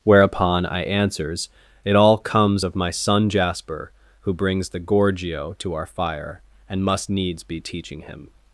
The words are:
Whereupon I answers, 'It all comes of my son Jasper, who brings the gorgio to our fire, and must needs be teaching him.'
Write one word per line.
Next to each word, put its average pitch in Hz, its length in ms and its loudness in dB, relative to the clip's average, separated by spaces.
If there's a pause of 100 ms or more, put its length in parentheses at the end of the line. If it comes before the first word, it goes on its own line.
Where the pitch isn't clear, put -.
Whereupon 98 600 4
I 87 160 -6
answers, 90 680 -2 (360)
'It 101 100 2
all 107 220 8
comes 101 480 0
of 87 100 -4
my 90 160 -2
son 104 380 0
Jasper, 90 640 -2 (300)
who 101 100 -4
brings 95 380 -2
the 90 100 -10
gorgio 87 800 0
to 90 140 -6
our 80 140 -6
fire, 76 540 -8 (280)
and 95 160 -2
must 95 240 -2
needs 92 340 -4
be 82 160 -10
teaching 80 440 -12
him.' 71 260 -18 (240)